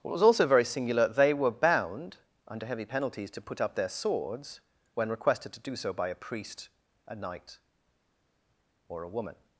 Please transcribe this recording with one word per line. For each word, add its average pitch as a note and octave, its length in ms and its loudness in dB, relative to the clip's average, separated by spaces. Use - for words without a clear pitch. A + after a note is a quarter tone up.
What - 120 -6
was E3+ 100 2
also A3 240 8
very B2+ 180 6
singular, A#2+ 420 2
they C#3 260 4
were C#3 180 2
bound, C3 640 0
under A2 180 -8
heavy A2+ 200 -6
penalties, B2 460 -6
to A#2 100 -12
put - 200 -8
up - 140 -2
their F#2+ 140 0
swords B2 680 -6
when A2+ 140 -2
requested A2+ 440 0
to - 60 -18
do C3 160 -8
so G2+ 180 -6
by F2+ 160 -4
a F2+ 60 -6
priest, - 540 -12
a A2 80 -10
knight, F#2+ 440 -12
or E2+ 140 -8
a F2 60 -10
woman. G2+ 260 -8